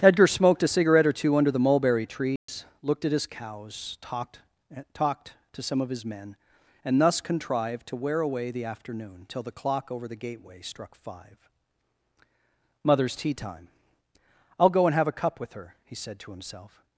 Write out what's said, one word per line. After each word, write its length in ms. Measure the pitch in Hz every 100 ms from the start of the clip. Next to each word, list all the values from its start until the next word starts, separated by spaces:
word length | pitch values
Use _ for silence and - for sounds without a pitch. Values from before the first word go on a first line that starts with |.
Edgar 240 | 196 185
smoked 380 | 180 - 185 180
a 40 |
cigarette 400 | 165 185 160 160
or 60 | 151
two 240 | 135 156
under 160 | 147 143
the 80 | 131
mulberry 460 | 131 143 135 117
trees, 580 | 110 - 131 135 - - - _
looked 220 | 143 147
at 80 | 160
his 160 | 147 -
cows, 680 | - 113 107 107 - - -
talked 400 | - 123 123 - _ _ _ 127 -
talked 400 | - 151 135 - - _
to 100 | -
some 200 | - 135
of 80 | 127
his 160 | 127
men, 320 | 113 104 101 101 _ _ _ _
and 160 | 139 131
thus 180 | 165 -
contrived 680 | - 170 - 123 113 120 -
to 100 | 123
wear 240 | 143 156
away 280 | 156 127 120
the 140 | 120
afternoon 640 | 113 107 - 113 107 90 92
till 160 | 131
the 80 | 117
clock 400 | - 143 135 -
over 160 | 123 120
the 80 |
gateway 460 | 113 120 113 95 92
struck 340 | - - 104
five. 540 | - - 90 87 110 _ _ _ _ _ _ _ _ _ _ _ _ _ _
'Mother's 360 | 151 139 127 -
tea 160 | 156
time. 340 | 135 107 85 87 _ _ _ _ _ _ _ _ -
I'll 120 | 185
go 180 | 180 180
and 80 |
have 140 | 156 151
a 100 | -
cup 180 | 165 -
with 140 | 123
her,' 240 | 107 85 _
he 120 | _
said 220 | 120 - 101
to 120 | -
himself. 500 | 92 - 92 104 _ _